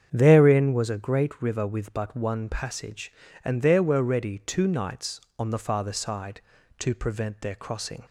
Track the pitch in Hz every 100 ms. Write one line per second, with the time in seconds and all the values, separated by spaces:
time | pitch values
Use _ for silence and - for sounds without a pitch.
0 | _ 120 143 156 143 139 139 123 113 104
1 | 107 135 147 - 120 110 104 107 101 -
2 | 104 120 113 113 110 - 127 - 107 107
3 | - _ - - - 127 143 180 170 139
4 | 123 127 110 98 - - 185 160 95 135
5 | - - _ - 113 110 - 104 101 101
6 | - 104 98 - _ _ _ _ - 117
7 | 120 110 107 104 104 92 - 110 - -
8 | -